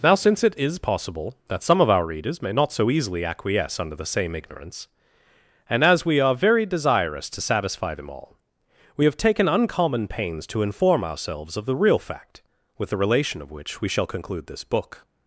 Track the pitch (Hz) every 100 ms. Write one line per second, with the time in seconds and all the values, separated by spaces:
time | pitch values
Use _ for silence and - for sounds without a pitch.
0 | 151 190 214 208 226 143 139 175 - 92
1 | - 80 87 - _ 95 - 185 131 95
2 | 82 78 104 170 98 113 147 - 110 156
3 | 117 87 85 82 101 101 73 - 82 76
4 | 78 113 87 80 - 67 73 - - _
5 | _ _ _ _ _ _ _ 117 160 180
6 | 165 147 135 127 202 226 214 175 143 113
7 | 85 73 - - - 110 98 - 90 73
8 | 71 67 - _ _ _ _ _ _ -
9 | 147 - 220 208 185 180 233 - 165 123
10 | 107 - 92 80 - 113 104 - 185 156
11 | 82 76 - 76 78 110 113 131 208 135
12 | - 69 - - _ _ _ - 101 98
13 | 101 123 147 85 71 76 73 - 101 -
14 | 92 95 - 90 - 71 - 113 - -
15 | _ _